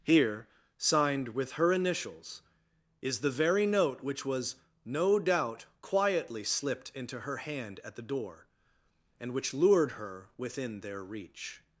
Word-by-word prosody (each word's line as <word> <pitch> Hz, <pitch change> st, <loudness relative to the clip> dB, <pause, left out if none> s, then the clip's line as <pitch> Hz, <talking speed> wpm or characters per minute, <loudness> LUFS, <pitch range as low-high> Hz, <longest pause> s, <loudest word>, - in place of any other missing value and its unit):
Here, 115 Hz, -9 st, +4 dB, 0.3 s
signed 145 Hz, -4 st, +3 dB
with 130 Hz, +3 st, -4 dB
her 170 Hz, +3 st, +4 dB
initials, 185 Hz, -2 st, -2 dB, 0.6 s
is 130 Hz, -1 st, -1 dB
the 145 Hz, -1 st, +2 dB
very 170 Hz, +10 st, +3 dB
note 195 Hz, -11 st, +2 dB
which 140 Hz, +1 st, -5 dB
was 130 Hz, -2 st, -2 dB, 0.3 s
no 180 Hz, -, +3 dB
doubt 160 Hz, -, 0 dB, 0.2 s
quietly 190 Hz, -, 0 dB
slipped 130 Hz, +6 st, -1 dB
into 125 Hz, -2 st, -8 dB
her 140 Hz, +1 st, -5 dB
hand 130 Hz, -11 st, -7 dB
at -, -, -13 dB
the -, -, -11 dB
door, 115 Hz, -10 st, -7 dB, 0.7 s
and 120 Hz, +1 st, -7 dB
which 135 Hz, 0 st, -2 dB
lured 170 Hz, +1 st, +5 dB
her 95 Hz, -2 st, -12 dB
within 125 Hz, -3 st, -6 dB
their 100 Hz, -1 st, -9 dB
reach. 105 Hz, +2 st, -11 dB
135 Hz, 140 wpm, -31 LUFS, 115-160 Hz, 0.7 s, lured